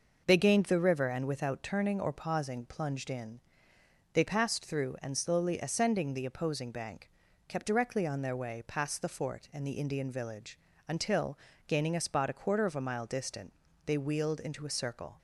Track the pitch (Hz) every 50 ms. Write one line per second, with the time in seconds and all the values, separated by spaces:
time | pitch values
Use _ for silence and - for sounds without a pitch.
0 | _ _ _ _ _ - 185 175 202 208 202 202 185 - 185 170 170 185 175 143
1 | 135 127 123 127 135 135 143 - 151 139 131 - - - - 202 202 202 202 196
2 | - - 139 - - 165 160 156 143 135 127 123 120 - - - 160 143 139 131
3 | - - 131 123 113 110 117 120 _ _ _ _ _ _ _ _ _ _ _ _
4 | _ _ _ 165 156 - 180 214 233 226 - - - - 160 151 135 127 - -
5 | - 135 139 - - - 170 175 175 175 175 - - 135 - - 233 233 226 196
6 | 156 139 135 131 127 127 _ - 165 160 151 127 127 120 113 120 113 110 95 -
7 | - _ _ _ _ _ _ _ _ - - 180 - - 214 233 247 240 - 220
8 | 180 151 139 139 135 131 127 127 127 120 113 117 - - - 151 147 143 - -
9 | - 170 - - 147 127 120 117 - - - 147 139 139 131 - 147 139 143 139
10 | 135 131 123 131 120 113 110 104 107 - - _ _ _ _ - _ - 156 165
11 | - - 208 165 147 139 147 _ - - - _ _ - 160 147 151 160 170 165
12 | - - - 147 135 139 135 - - 196 196 208 220 185 143 143 131 131 123 120
13 | 117 110 - 135 123 - - 107 98 - _ _ _ _ _ _ _ - 151 143
14 | 135 143 151 151 151 156 156 151 - 160 143 - 147 143 - - - 120 - -
15 | 92 71 - -